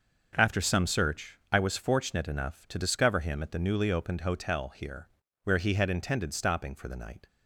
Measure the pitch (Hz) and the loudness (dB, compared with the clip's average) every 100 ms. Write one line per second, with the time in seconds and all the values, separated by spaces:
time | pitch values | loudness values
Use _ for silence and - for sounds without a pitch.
0 | _ _ _ - 113 101 - 104 87 - | _ _ _ 2 2 2 2 2 2 2
1 | 78 76 - - _ 101 95 - - 131 | 0 0 -10 -20 _ 2 2 0 0 0
2 | - 87 80 71 67 - _ 85 92 - | 0 -4 -2 -4 -4 -8 _ -4 -4 2
3 | 127 95 78 73 78 87 92 104 104 85 | 4 4 -2 -4 -4 0 0 2 2 0
4 | - 85 85 90 - 80 65 - 71 65 | 0 -4 -2 -2 -2 -4 -4 -10 -10 -10
5 | - _ _ _ - 92 104 98 95 90 | -16 _ _ _ 2 2 4 2 2 2
6 | - 135 80 - 101 85 69 67 62 64 | 0 -2 -2 -2 0 0 -4 -8 -10 -10
7 | 57 58 - _ | -10 -14 -20 _